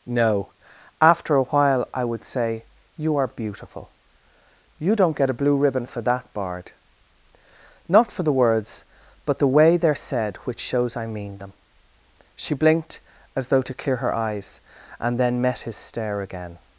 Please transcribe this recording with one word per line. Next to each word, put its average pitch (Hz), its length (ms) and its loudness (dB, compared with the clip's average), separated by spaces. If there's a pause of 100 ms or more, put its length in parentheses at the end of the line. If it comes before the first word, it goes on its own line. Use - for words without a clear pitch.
"No; 113 460 0 (480)
after 160 360 4
a 135 80 4
while 139 500 2
I 127 120 -2
would 117 180 -4
say: 113 420 -4 (320)
'You 151 200 0
are 135 100 2
beautiful.'" - 640 -8 (880)
"You 180 160 2
don't 175 200 2
get 135 140 2
a 123 100 -4
blue 143 160 2
ribbon 131 300 0
for 120 160 -8
that, 120 320 -2
Bard." 90 380 -6 (1160)
"Not 214 240 4
for - 120 -6
the 151 100 2
words, 113 500 2 (420)
but 139 120 0
the 143 100 2
way 156 300 6
they're 160 160 2
said, 113 440 -2
which - 220 -8
shows 123 380 -2
I 117 80 -6
mean 104 320 -8
them." 101 160 -14 (840)
She - 200 -4
blinked 156 440 0 (360)
as 131 140 -4
though 135 120 4
to 127 140 -4
clear 131 240 -2
her 117 180 -2
eyes 107 460 -4 (380)
and 120 200 -2
then 123 220 0
met 123 260 -2
his 113 80 -6
stare 104 460 -4
again. 90 380 -10 (200)